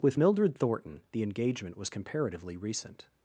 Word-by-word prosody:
With 140 Hz, 0 st, +5 dB
Mildred 190 Hz, 0 st, +6 dB
Thornton 110 Hz, -, -1 dB
the 115 Hz, -, 0 dB
engagement 110 Hz, -3 st, -1 dB
was 100 Hz, -, -5 dB
comparatively 95 Hz, -, -4 dB
recent. 105 Hz, +3 st, -6 dB
110 Hz, 150 wpm, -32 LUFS, 95-140 Hz, -, Mildred